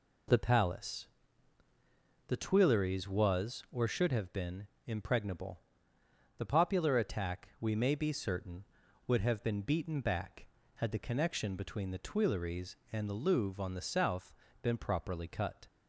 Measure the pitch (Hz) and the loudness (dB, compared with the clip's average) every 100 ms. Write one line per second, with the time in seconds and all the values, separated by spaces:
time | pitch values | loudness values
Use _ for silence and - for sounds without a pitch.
0 | _ _ - 123 - 120 92 92 - - | _ _ 2 2 6 4 4 -2 -10 -12
1 | - _ _ _ _ _ _ _ _ _ | -14 _ _ _ _ _ _ _ _ _
2 | _ _ - 123 - 190 175 110 92 95 | _ _ -6 -6 2 6 6 6 2 0
3 | 90 98 104 92 110 - - 127 117 - | -2 2 4 4 0 -8 -8 -2 -2 2
4 | 175 123 95 98 87 92 104 _ - 110 | 2 2 -2 -4 -4 -6 -10 _ -6 -6
5 | - 120 104 87 95 90 _ _ _ _ | 0 -2 0 -6 -8 -10 _ _ _ _
6 | _ _ _ _ 113 151 175 185 156 127 | _ _ _ _ 0 2 4 2 2 2
7 | 104 - 92 90 - - 113 107 123 147 | 0 -2 -2 -4 -10 -4 -2 2 2 2
8 | 151 143 - 90 90 87 - _ _ _ | -2 -2 -2 -2 -4 -12 -14 _ _ _
9 | - 120 107 110 113 104 101 160 165 151 | 0 2 2 0 0 -2 0 0 0 -2
10 | 117 87 90 - - _ _ - 113 107 | 0 -2 -4 -16 -20 _ _ -4 -2 -2
11 | - 123 165 - 104 92 98 107 95 92 | -2 0 0 -2 -4 -4 -4 -4 -4 -4
12 | - 208 202 95 85 87 90 - _ 110 | -4 0 2 2 -2 -4 -6 -12 _ -4
13 | 104 101 160 160 98 95 95 92 - 180 | -4 -2 2 2 2 -2 -4 -4 -4 -2
14 | 151 92 - - - - 117 117 - 90 | 0 -2 -8 -20 -20 -4 -2 -2 -2 -2
15 | - 87 85 - 98 - - _ | -2 -6 -6 -4 -6 -6 -20 _